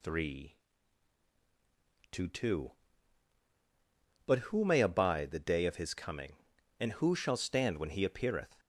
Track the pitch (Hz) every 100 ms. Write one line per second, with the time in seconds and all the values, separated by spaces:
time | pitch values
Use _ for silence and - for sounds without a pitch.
0 | 82 82 76 67 73 _ _ _ _ _
1 | _ _ _ _ _ _ _ _ _ _
2 | _ - 90 - 120 87 65 _ _ _
3 | _ _ _ _ _ _ _ _ _ _
4 | _ _ - 127 - 214 202 156 101 87
5 | 95 78 73 80 76 85 87 - 82 -
6 | - 73 69 78 _ _ _ _ 117 104
7 | 160 180 - 123 - 131 127 78 78 80
8 | 95 - 123 85 - -